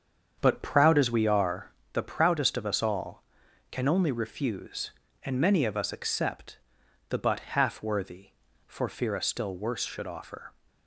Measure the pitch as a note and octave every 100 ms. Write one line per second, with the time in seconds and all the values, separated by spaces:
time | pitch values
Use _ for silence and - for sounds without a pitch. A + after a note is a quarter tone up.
0 | _ _ _ _ C3+ - - D3 D3+ D3+
1 | A#2 A#2 G#2+ G#2 F#2 F2+ - _ _ -
2 | - - E3 D#3 B2+ - G#2 G2 A2+ G2
3 | F#2 F2+ _ _ _ _ _ - C3 F#3
4 | F3 A#2 A2 - C3+ F#2+ F#2+ - - _
5 | _ _ C#3+ B2+ E3+ G3 A#2 G#2 G2 -
6 | - - D3 - - - _ _ _ _
7 | _ B2 A#2 G#2 - C#3+ B2+ - A2 G#2
8 | F#2 F#2 G2 _ _ _ _ - A#2+ -
9 | A#2 G2 - - G#2 F#2 A2 B2 - -
10 | F#2+ E2 - - - _ _ _